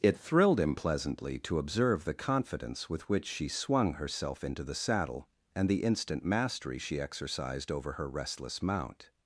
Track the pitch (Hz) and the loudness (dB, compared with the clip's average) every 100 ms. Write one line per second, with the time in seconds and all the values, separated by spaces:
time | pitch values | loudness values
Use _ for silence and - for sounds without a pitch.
0 | 104 92 - 160 202 156 78 67 85 76 | 6 4 2 6 6 6 4 2 2 2
1 | 73 64 69 65 - 82 71 107 123 92 | 0 -4 -4 -6 -2 0 0 2 4 2
2 | 78 73 - 135 - - 60 - - 80 | 0 -4 0 0 0 -6 -6 -8 -4 -6
3 | - 101 - - 73 - - 135 101 73 | 0 0 0 -4 -4 -4 2 4 4 0
4 | 71 - 73 69 71 69 73 - - 107 | -4 -4 -4 -4 -4 -4 -4 -4 0 0
5 | 73 62 - _ _ 95 95 101 113 110 | 0 -6 -10 _ _ 0 2 4 4 0
6 | - 76 85 107 127 - 67 64 - 73 | 0 -2 2 2 0 -4 -6 -6 -4 -4
7 | 69 - - - 65 67 - 73 69 71 | -4 -6 -6 -4 -4 -4 -2 -4 -4 -4
8 | 73 69 67 - 64 - 90 98 64 - | -4 -4 -6 -6 -8 -2 0 0 -4 -10
9 | - _ | -20 _